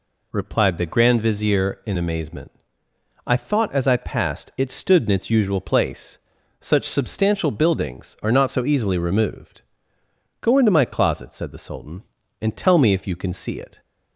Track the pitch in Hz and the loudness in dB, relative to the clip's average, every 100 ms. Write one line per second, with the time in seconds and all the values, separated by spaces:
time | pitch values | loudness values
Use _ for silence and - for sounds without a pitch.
0 | _ _ _ 104 - - 101 87 85 120 | _ _ _ -6 -2 0 0 2 -2 2
1 | 120 120 110 104 107 98 95 - - 90 | 4 4 0 0 0 2 0 -4 -4 -2
2 | 85 82 78 78 64 _ _ _ _ _ | -2 -4 -6 -10 -12 _ _ _ _ _
3 | _ _ - 127 - 214 220 139 131 123 | _ _ -4 -4 0 -2 0 0 0 -2
4 | - 131 85 69 - - 135 - - 185 | -2 -4 -2 -4 -10 -6 -6 -4 2 2
5 | 104 95 - 113 98 98 - 127 78 - | 4 -2 2 0 2 -2 0 0 0 -6
6 | - - _ _ _ _ - 143 - - | -14 -18 _ _ _ _ 0 0 2 -4
7 | 123 - 196 202 151 110 160 123 73 64 | -4 0 0 2 -2 0 0 0 -4 -6
8 | - - 107 127 135 135 127 143 104 90 | -18 -6 0 2 2 0 0 0 2 0
9 | 87 101 101 50 - - _ _ _ _ | 2 2 0 -4 -20 -20 _ _ _ _
10 | _ _ _ _ - 269 240 170 120 - | _ _ _ _ 2 4 4 4 2 0
11 | 92 78 62 - 76 76 - 69 64 87 | 0 0 -8 -8 -8 -8 -10 -10 -10 -12
12 | _ _ _ _ 110 - 185 175 117 95 | _ _ _ _ -6 0 2 4 4 2
13 | - 87 92 90 - 71 - - _ _ | -2 -4 -4 -4 -6 -8 -10 -18 _ _
14 | _ | _